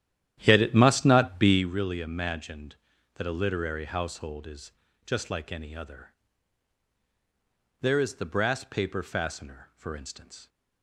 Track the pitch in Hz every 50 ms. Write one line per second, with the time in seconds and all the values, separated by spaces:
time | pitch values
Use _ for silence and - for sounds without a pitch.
0 | _ _ _ _ _ _ _ _ - - 107 104 113 - - 110 120 135 131 -
1 | - 139 127 127 123 107 92 - 110 101 98 95 92 90 87 101 101 92 90 87
2 | 82 80 82 87 87 87 82 78 - - 80 76 76 73 - _ _ _ _ _
3 | _ _ _ - 90 87 85 85 98 101 92 87 85 80 78 78 76 76 92 90
4 | 87 82 - - - 78 76 76 76 80 76 76 - - _ _ _ _ _ _
5 | _ - 127 110 - - 95 82 82 - 87 82 80 73 78 82 80 76 71 65
6 | - - _ _ _ _ _ _ _ _ _ _ _ _ _ _ _ _ _ _
7 | _ _ _ _ _ _ _ _ _ _ _ _ _ _ _ _ 135 131 139 143
8 | 139 117 - - 98 82 - 101 107 117 131 - - _ - 110 98 92 - 95
9 | 90 - - 95 82 78 - - - 69 67 67 - _ _ _ - 87 78 73
10 | 69 - - - - _ - - - _ _ _ _ _ _ _